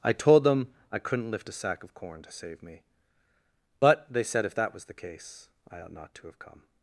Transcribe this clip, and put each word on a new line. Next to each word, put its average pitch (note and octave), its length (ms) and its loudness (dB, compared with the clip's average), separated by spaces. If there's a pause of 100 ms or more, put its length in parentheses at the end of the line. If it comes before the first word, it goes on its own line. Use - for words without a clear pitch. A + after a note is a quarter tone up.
I A#2 100 2
told D3+ 300 6
them C3+ 300 2 (180)
I G#2+ 80 -4
couldn't A#2 320 -4
lift G#2 180 -8
a - 20 -12
sack - 320 -6
of F2 100 -20
corn E2 300 -14
to - 80 -20
save E2 320 -14
me, E2+ 180 -18 (960)
but D#3 300 6
they A#2+ 140 0
said A2 220 0
if G2+ 100 -6
that A2 180 -2
was G2 120 -16
the - 80 -20
case - 560 -16 (200)
I F2 120 -16
ought E2+ 140 -16
not D#2+ 220 -18
to - 120 -20
have E2 120 -20
come. - 240 -20 (200)